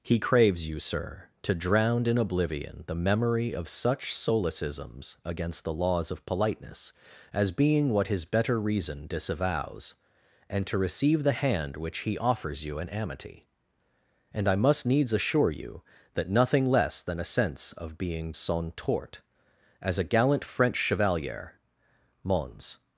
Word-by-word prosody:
He 120 - +4
craves 105 -8 +5
you, 80 -1 -6
sir, - - -5
to 100 - +1
drown 110 +7 +2
in 115 +1 +3
oblivion 90 -9 -2
the - - -4
memory 115 +6 +1
of 85 - -6
such - - 0
solecisms 75 - -3
against 85 0 -5
the 80 - -3
laws 90 +1 0
of - - -8
politeness, - - -2 0.4
as 100 -1 +1
being 145 - +3
what 100 -2 +2
his 95 -7 -2
better 115 +6 +1
reason 100 -9 -2
disavows, 95 +4 -3 0.6
and 100 -1 -2
to 100 - -2
receive 140 - +2
the 145 - +5
hand 95 - -1
which 80 +2 -5
he 105 -2 -2
offers 80 - -1
you 75 0 -6
in 85 - -6
amity; 110 +1 -8 0.9
and 105 -2 -2
I 95 - +5
must 135 +6 +4
needs 130 -2 +3
assure 105 -4 +3
you - - -11 0.3
that 85 - -2
nothing 125 +6 +4
less 130 -1 +3
than - - -5
a - - 0
sense - - +1
of 80 -1 -12
being 80 -3 -4
son 85 -1 -1
tort, - - -4 0.6
as - - -1
a - - +2
gallant 130 +5 +3
French 125 -2 +2
chevalier, 90 -8 0 0.6
Mons. - - -3
100 Hz, 150 wpm, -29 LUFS, 85-120 Hz, 0.9 s, craves